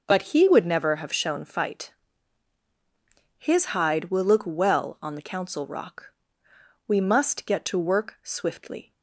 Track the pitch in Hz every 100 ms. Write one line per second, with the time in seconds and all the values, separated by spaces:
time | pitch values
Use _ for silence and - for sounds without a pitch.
0 | - 196 - 302 381 302 170 165 160 151
1 | 156 - 170 143 147 - 151 - - _
2 | _ _ _ _ _ _ _ _ _ _
3 | _ _ _ _ - 349 - 190 160 156
4 | 175 190 190 214 190 156 196 151 143 -
5 | 156 147 - 185 180 156 139 - 175 -
6 | - _ _ _ _ _ _ _ - 202
7 | 190 226 285 - - 190 - 185 170 196
8 | 220 _ - - 170 - - - - _